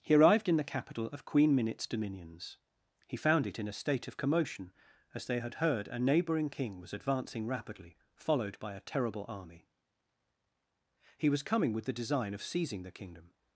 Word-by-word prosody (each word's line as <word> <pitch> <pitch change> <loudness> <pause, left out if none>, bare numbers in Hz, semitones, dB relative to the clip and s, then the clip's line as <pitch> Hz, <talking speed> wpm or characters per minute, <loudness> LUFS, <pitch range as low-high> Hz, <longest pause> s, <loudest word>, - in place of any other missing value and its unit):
He 155 - +4
arrived 200 +7 +8
in 165 - +5
the 150 - +1
capital 130 -6 -5
of 145 +4 -11
Queen 150 0 +6
Minute's 115 -4 +1
dominions; 95 -7 -7 0.5
he - - -6
found 155 -2 +4
it - - -6
in 105 - -3
a 105 - -7
state 135 +2 -2
of - - -11
commotion, 140 - 0 0.4
as - - -8
they 125 - 0
had 120 0 -7
heard 145 -11 +1
a 120 - -7
neighbouring 155 +3 +3
king 120 -9 -6
was 90 - -14
advancing 125 -1 -2
rapidly, 105 -9 -7 0.2
followed 120 -10 -1
by 105 -2 -8
a 100 - -10
terrible 110 -1 -3
army. 90 -7 -12 1.5
He 150 - +3
was 145 0 +1
coming 220 - +2
with 110 0 -4
the 130 - -2
design 120 -3 -2
of 100 - -8
seizing 160 - -3
the 90 0 -12
kingdom. 85 -3 -15
120 Hz, 185 wpm, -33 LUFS, 100-145 Hz, 1.5 s, arrived